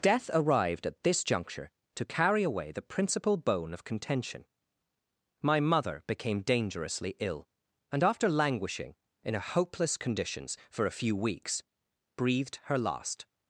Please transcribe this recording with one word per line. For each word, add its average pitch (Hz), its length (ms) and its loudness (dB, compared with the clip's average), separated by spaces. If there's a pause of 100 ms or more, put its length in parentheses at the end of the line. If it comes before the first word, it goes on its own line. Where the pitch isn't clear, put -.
Death 214 320 4
arrived 123 540 4
at - 160 -6
this 175 200 2
juncture 87 500 -2 (240)
to 123 100 -4
carry 196 380 2
away 95 280 0
the 87 120 -8
principal 196 560 0
bone 87 340 0
of 87 120 -10
contention. 113 600 -4 (960)
My 151 180 2
mother 147 480 0
became 104 360 -2
dangerously 95 760 -2
ill, 85 300 -4 (420)
and 143 140 2
after 220 240 2
languishing 135 680 0 (300)
in 113 100 -2
a 104 60 0
hopeless - 560 -2
conditions 95 640 -4 (120)
for - 140 -2
a 92 60 2
few 110 260 -2
weeks, - 460 -2 (540)
breathed 127 480 0
her 139 140 0
last. 80 460 -4 (260)